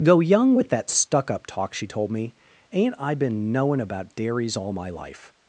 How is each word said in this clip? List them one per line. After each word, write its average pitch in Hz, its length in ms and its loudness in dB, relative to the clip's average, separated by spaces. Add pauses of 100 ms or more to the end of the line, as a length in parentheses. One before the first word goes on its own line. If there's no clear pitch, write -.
"Go 165 180 8
'young 208 360 4
with 254 140 2
that 113 200 -2
stuck - 400 0
up 104 160 -4
talk," - 280 -6
she - 140 -8
told 107 240 -4
me, 113 240 -6 (380)
"ain't 233 260 0
I 143 160 -4
been 113 380 -2
knowin' 135 280 0
about 95 360 -8
dairies 113 400 -4
all 101 160 -6
my 92 180 -8
life? 76 440 -16 (140)